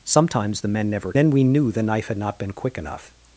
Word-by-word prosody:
Sometimes 125 -10 +2
the - - -4
men 105 0 -1
never 100 -3 -5
then 150 +3 +6
we 135 -2 +4
knew 130 -2 +3
the 115 0 -2
knife 110 0 -1
had 115 - -5
not 105 0 -5
been 100 0 -6
quick 130 +5 -7
enough. 75 -6 -11
110 Hz, 250 wpm, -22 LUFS, 105-130 Hz, -, then